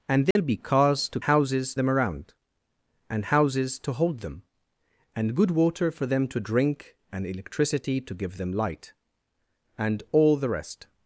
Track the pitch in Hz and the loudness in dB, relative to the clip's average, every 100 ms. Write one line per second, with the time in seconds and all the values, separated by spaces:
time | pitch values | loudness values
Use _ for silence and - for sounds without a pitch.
0 | - 135 143 202 156 110 - 135 143 143 | 2 2 4 2 0 -2 2 4 4 2
1 | - 143 - 151 139 131 131 - 131 135 | -2 -4 2 4 4 -2 -4 -2 0 2
2 | 117 76 - _ _ _ _ _ _ _ | 0 -4 -12 _ _ _ _ _ _ _
3 | _ 110 104 147 147 131 131 - - 123 | _ -6 0 2 2 0 -4 -6 -8 -2
4 | 175 131 87 73 _ _ _ _ _ _ | -2 -2 -10 -12 _ _ _ _ _ _
5 | _ - 110 127 196 160 165 165 170 - | _ -4 -2 2 2 4 2 2 -4 -2
6 | 131 135 131 120 104 117 143 143 - _ | -2 0 0 -4 0 2 2 -2 -12 _
7 | _ 95 95 92 - - 147 143 - 131 | _ -8 -6 -8 -8 -2 -2 -2 -2 -4
8 | 131 90 95 95 90 95 107 80 - _ | -6 -8 -8 -6 -4 -2 -4 -6 -16 _
9 | _ _ _ _ _ _ _ - 110 107 | _ _ _ _ _ _ _ -4 -2 -2
10 | - 151 156 143 135 92 - - - _ | 0 4 4 2 0 -4 -6 -18 -20 _